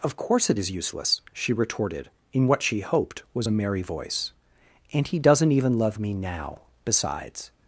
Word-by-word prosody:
"Of 155 -4 -2
course 245 +1 +2
it - - +3
is 95 -2 -2
useless," 90 -3 0
she - - -2
retorted - - -3 0.2
in 130 -1 +3
what 140 0 +4
she 110 -6 +1
hoped 95 - -2
was 120 -2 -2
a - - 0
merry 100 -3 0
voice. 90 - -4 0.6
"And 145 -1 +1
he 180 - -2
doesn't 150 0 +6
even 130 -3 +3
love 110 -1 0
me 105 -1 -4
now, 90 -5 -7 0.2
besides." - - -1
115 Hz, 180 wpm, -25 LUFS, 100-145 Hz, 0.6 s, doesn't